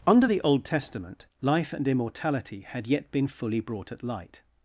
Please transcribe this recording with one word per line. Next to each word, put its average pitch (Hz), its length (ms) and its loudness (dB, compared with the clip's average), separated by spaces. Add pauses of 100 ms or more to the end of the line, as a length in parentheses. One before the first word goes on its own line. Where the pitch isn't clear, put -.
Under 240 200 8
the 214 160 2
Old 143 220 4
Testament, - 640 -6 (140)
life 151 320 0
and 147 140 -2
immortality 123 720 -2
had 117 260 -10
yet 139 260 -2
been 139 160 0
fully 110 340 -2
brought 110 320 -8
at 120 100 -12
light. 104 380 -10 (240)